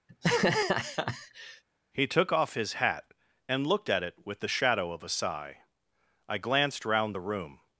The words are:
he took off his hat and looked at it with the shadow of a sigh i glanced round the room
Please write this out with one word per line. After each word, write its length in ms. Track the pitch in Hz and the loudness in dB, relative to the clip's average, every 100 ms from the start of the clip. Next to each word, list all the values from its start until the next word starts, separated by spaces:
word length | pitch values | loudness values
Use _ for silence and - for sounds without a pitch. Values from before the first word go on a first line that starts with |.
| _ - - 466 - 440 381 - - - - - - - - - _ _ _ | _ -2 0 4 4 4 2 0 -2 -4 -4 -6 -12 -18 -18 -20 _ _ _
he 140 | - 139 | -2 2
took 260 | 160 180 | 4 4
off 220 | 160 147 | 2 0
his 180 | 123 104 | -2 -4
hat 320 | - 120 78 - _ _ _ - | 2 0 0 -8 _ _ _ -4
and 180 | 131 143 | -2 2
looked 220 | 202 - | 0 2
at 140 | 95 | 0
it 120 | 87 - | 0 -8
with 140 | - 101 | -10 -6
the 80 | 104 | -4
shadow 440 | - 131 110 87 | 2 2 2 0
of 120 | 82 | -6
a 60 | 85 | -6
sigh 500 | - 98 78 71 69 _ _ _ _ _ _ - | -4 -2 -4 -8 -14 _ _ _ _ _ _ -8
i 100 | 104 | -6
glanced 480 | 110 139 143 - | 2 2 2 -2
round 300 | 110 110 110 | 0 2 2
the 80 | 95 | -4
room 400 | 90 104 80 65 _ | -4 -4 -6 -14 _